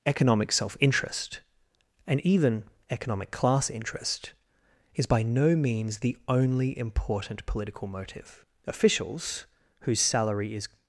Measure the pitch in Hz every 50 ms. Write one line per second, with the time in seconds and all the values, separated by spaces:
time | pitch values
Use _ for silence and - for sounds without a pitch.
0 | _ 147 139 - 143 127 113 104 107 - - - 107 101 - - 143 139 131 -
1 | - - - - - - - - _ _ _ _ _ _ _ _ _ _ _ _
2 | _ - 143 143 - 175 196 190 151 123 110 107 101 - _ _ _ _ 127 -
3 | - 123 107 98 98 - - - - 123 131 139 135 - 143 113 113 - - -
4 | - - - - - - - _ _ _ _ _ _ _ _ _ _ _ _ -
5 | 127 - 123 113 110 113 120 131 147 160 170 160 143 127 113 110 110 110 107 -
6 | - 117 - - _ - 127 127 131 131 127 127 127 131 135 - 120 110 - -
7 | - - 107 101 - - 107 101 - - - 107 104 107 - - - 98 95 95
8 | 95 - - - - - - - _ _ _ _ _ - - - - 214 - -
9 | 92 85 120 170 - - - - - _ _ _ _ _ _ _ - 135 117 -
10 | - - - 117 110 107 104 104 104 104 110 104 101 - _ _ _